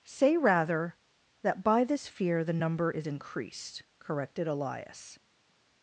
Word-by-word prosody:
"Say 275 +3 +4
rather 170 - +3 0.5
that 195 -1 0
by 220 +4 +5
this 290 +1 -2
fear 170 -4 0
the 170 0 -1
number 165 0 0
is 155 -1 -4
increased," 145 -2 -8 0.2
corrected 145 +3 -5
Elias. 145 -3 -6
170 Hz, 125 wpm, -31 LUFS, 160-200 Hz, 0.5 s, by